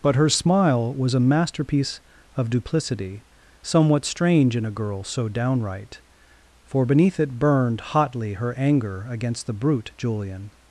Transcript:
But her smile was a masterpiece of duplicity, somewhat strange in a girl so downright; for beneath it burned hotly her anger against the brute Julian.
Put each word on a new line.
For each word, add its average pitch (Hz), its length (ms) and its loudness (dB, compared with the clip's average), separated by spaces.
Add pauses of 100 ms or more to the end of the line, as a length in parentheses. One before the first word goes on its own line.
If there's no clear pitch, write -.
But 139 140 2
her 151 140 4
smile 143 640 2
was 131 200 0
a 131 60 2
masterpiece 139 800 0 (340)
of 120 140 -2
duplicity, 110 760 -4 (360)
somewhat 151 440 4
strange 156 500 2
in 113 100 -2
a 110 60 -6
girl 104 320 -6
so 113 260 -6
downright; 110 720 -4 (680)
for 131 200 0
beneath 156 320 4
it 139 180 -2
burned 127 440 2
hotly 123 520 -2
her 120 240 -6
anger 120 540 0
against 120 340 -6
the 120 80 -6
brute 120 440 -2
Julian. 104 540 -6 (180)